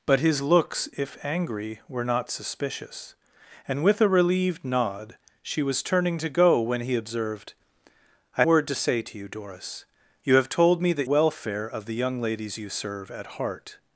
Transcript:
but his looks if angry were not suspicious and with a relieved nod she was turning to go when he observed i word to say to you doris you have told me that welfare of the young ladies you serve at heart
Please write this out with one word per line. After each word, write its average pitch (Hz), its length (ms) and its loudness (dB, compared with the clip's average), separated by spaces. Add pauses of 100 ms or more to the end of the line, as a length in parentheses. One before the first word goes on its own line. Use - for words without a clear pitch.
but 135 140 4
his 147 220 2
looks 156 560 2
if - 260 -8
angry 117 640 -4
were 127 160 -4
not 123 280 -2
suspicious - 840 -8 (520)
and 139 160 -2
with 202 180 4
a 214 60 6
relieved 185 580 2
nod 110 500 -2 (260)
she - 200 -4
was 135 220 -2
turning 180 340 0
to 156 120 -4
go 170 300 4
when 120 220 -2
he 123 140 -2
observed 110 580 -6 (840)
i 127 60 6
word 156 260 6
to 139 60 -2
say 123 280 0
to - 140 -12
you 101 120 -10
doris 98 560 -12 (380)
you 131 120 6
have 131 140 4
told 170 320 4
me 175 120 2
that 143 160 -2
welfare 127 640 0
of 113 180 -8
the 113 100 -6
young 127 260 -2
ladies 110 360 -4
you 107 120 -10
serve 101 420 -8
at 110 160 -12
heart - 500 -8 (180)